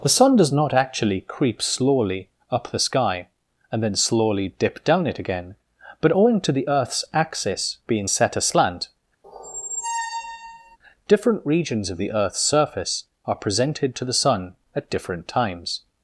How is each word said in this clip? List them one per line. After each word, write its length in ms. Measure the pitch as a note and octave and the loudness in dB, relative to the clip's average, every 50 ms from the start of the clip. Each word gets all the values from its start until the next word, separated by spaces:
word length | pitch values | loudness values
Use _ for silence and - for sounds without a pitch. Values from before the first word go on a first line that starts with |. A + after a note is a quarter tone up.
The 80 | - D3+ | 2 2
Sun 260 | - - B3+ C4+ C4+ | 6 6 8 8 8
does 160 | A3 E3+ B2 | 6 6 6
not 220 | C3+ D3 D3+ C3+ B2+ | 4 2 2 4 4
actually 480 | B2+ C3+ - - - A#2 G#2 F#2+ F#2 | 2 2 2 -2 0 0 0 0 0
creep 400 | - - - - D3 A#2+ G#2 - | -4 -10 -2 0 0 0 2 0
slowly 640 | - - - - B2+ C3+ C#3 C3 A2 F#2+ F#2+ F#2+ F#2+ _ _ _ _ _ | -4 -4 -2 0 2 2 4 2 2 0 -2 -4 -6 _ _ _ _ _
up 220 | B2+ A#2+ - - | -4 -4 -4 -4
the 80 | - A#2+ | -4 -2
sky 480 | - - - C3+ A#2+ G2+ F#2 F2+ F2+ _ _ _ _ _ _ _ _ _ | -2 0 0 0 0 0 -2 -4 -8 _ _ _ _ _ _ _ _ _
and 120 | - A2+ A2 | -2 -2 0
then 120 | A2 G2 | 0 0
slowly 600 | - - - A#2+ A2+ A2 A2 G#2 G2 G2 F2 - | 0 0 2 2 4 4 2 2 0 -2 -4 -2
dip 260 | _ A2+ G#2 - - _ | _ -2 -2 -2 -2 _
down 220 | - D#3 F#3 F3 | 2 2 2 2
it 140 | A#2+ - - | -2 -4 -4
again, 360 | F2 - F#2 F2+ F2 F2+ G2+ _ _ _ _ _ - - - _ | -4 -4 -4 -6 -6 -12 -18 _ _ _ _ _ -20 -20 -8 _
but 100 | - D#3 | 2 4
owing 300 | - F#3 G#3 A#3+ A#3 F#3+ | 4 6 6 4 4 2
to 120 | - - | 0 0
the 160 | C#3 C3+ B2 | 0 0 0
Earth's 360 | - C#3+ C#3 B2 - - - - _ - | 0 0 0 0 0 -4 -8 -8 _ 0
axis 640 | D#3 D#3+ - - - - G#2 F#2 - - - - _ _ | -2 0 0 -4 -6 -4 -4 -4 -4 -6 -8 -8 _ _
being 200 | - A#2 G#2+ G2 | -2 -2 0 0
set 300 | F#2 - - A#2 G#2 - | -2 0 2 0 0 0
aslant, 540 | G#2+ - - - F3 C#3+ F#2 F2 F2 - _ _ _ _ _ _ _ _ - - - - - - - - - - - A#5+ A#5 A#5 A#5 A#5 A5+ A5+ A#5 A5+ A#5 A#5 A#5 A#5 A5+ A#5 - - _ - _ _ - _ _ _ | -2 -2 0 2 2 2 2 0 -6 -12 _ _ _ _ _ _ _ _ -20 -20 -18 -18 -14 -14 -14 -12 -8 -8 -8 -6 -6 -6 -6 -6 -6 -8 -10 -10 -12 -16 -16 -18 -20 -20 -20 -20 _ -20 _ _ -20 _ _ _
different 380 | - G3+ G#3 - B3+ A3 - - | 2 2 2 4 0 -2 0 0
regions 460 | C#3+ D3+ F3 D#3+ - B2+ A2 G2 F#2 | 0 0 0 0 -2 -4 -4 -4 -4
of 80 | F#2+ F2 | -4 -4
the 140 | G2+ - | -4 -2
Earth's 280 | - G#2+ G2+ F2+ - - | 0 0 0 0 -2 -2
surface 640 | - - - D3+ D3 - - G2 E2+ - - - - _ _ _ _ | -2 0 2 2 0 0 -2 -6 -6 -6 -6 -8 -10 _ _ _ _
are 100 | - G#2+ | -6 -6
presented 580 | - - A2 G2 G#2+ B2+ D3+ D3+ - C#3+ C3+ B2 | -2 -2 -2 0 0 0 0 0 -2 -4 -4 -4
to 120 | - B2 | -6 -6
the 80 | B2+ A#2+ | -4 -2
Sun 420 | - - C#3+ A#2+ F#2+ F#2 F#2 - _ _ _ _ | 0 2 2 0 0 -4 -8 -14 _ _ _ _
at 140 | - - _ | -8 -6 _
different 400 | - F#2 - - F#2 E2+ E2 - | -6 -6 -4 -4 -8 -8 -8 -4
times. 540 | - A#2+ B2 G2+ F2 E2+ F2 - - - _ _ _ _ | -2 -2 -2 -2 -4 -8 -8 -10 -10 -10 _ _ _ _